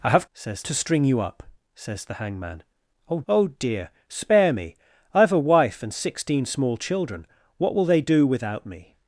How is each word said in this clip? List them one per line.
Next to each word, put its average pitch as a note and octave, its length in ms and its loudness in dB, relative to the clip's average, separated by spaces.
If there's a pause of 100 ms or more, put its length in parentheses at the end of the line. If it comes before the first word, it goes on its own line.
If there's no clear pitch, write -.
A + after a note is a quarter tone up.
"I A#2+ 60 0
have - 220 4
says - 320 -12
to D3+ 100 -6
string D3+ 320 0
you B2+ 160 2
up," - 220 -8 (300)
says - 300 -12
the G2 120 -12
Hangman. F#2 480 -10 (440)
"Oh! E3 200 -4
Oh G#3 300 2
dear! G#2+ 320 -4 (180)
Spare G3 460 2
me! F#2 240 -6 (340)
I've G3 220 4
a F3 60 4
wife D3+ 420 2
and G#2+ 120 -8
sixteen - 520 -4
small B2 320 -2
children! B2+ 480 -6 (320)
What F3 160 -2
will F#3+ 120 2
they E3 180 4
do D3+ 240 4
without A2+ 400 -4
me?" E2+ 280 -18 (120)